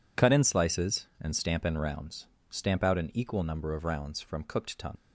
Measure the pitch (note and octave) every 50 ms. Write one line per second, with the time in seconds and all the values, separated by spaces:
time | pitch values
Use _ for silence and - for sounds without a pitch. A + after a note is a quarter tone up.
0 | _ _ _ - C#3+ B2 C3+ C#3+ C3+ - - F2+ E2+ E2+ - - F2 G2 - -
1 | - _ _ _ - D#2 D2+ - - F2+ E2+ D#2+ - E2+ D#2+ D#2 D2+ D2 C#2+ D2
2 | C#2+ D#2+ - - - _ _ _ _ _ - - - G2+ F#2+ F2+ - F#2 F#2+ F2+
3 | E2 - - A#2 B2 - - G2+ E2+ D#2+ D#2 D#2+ D2+ D#2 D#2 D#2 D#2 E2 D#2+ D2
4 | C#2+ C#2+ D2 - - _ - D2+ D2+ - - A#2 - - - - - D2 - -
5 | _ _